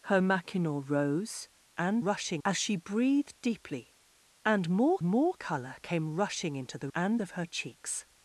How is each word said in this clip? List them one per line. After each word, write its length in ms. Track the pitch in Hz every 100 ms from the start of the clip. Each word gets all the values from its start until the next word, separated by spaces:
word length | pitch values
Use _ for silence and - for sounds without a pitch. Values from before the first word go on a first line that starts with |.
Her 160 | - 196
mackinaw 600 | 185 190 - 185 165 143 135
rose 600 | 143 143 151 220 - - _ _ -
and 280 | 180 226
rushing 400 | 185 202 - 160
as 140 | 196 180
she 180 | -
breathed 600 | 196 - 208 262 285 - -
deeply, 540 | 240 220 - 135 - _ _ _ _ _
and 240 | 214 208 165
more 300 | 185 277 381
more 320 | 170 220 330
colour 420 | - - 151 123 -
came 340 | - 170 156 156
rushing 400 | 202 - 175 139
into 220 | 127 139
the 120 | 143
and 280 | 165 185 233
of 100 | 190
her 140 | - 170
cheeks. 580 | - - - - - - _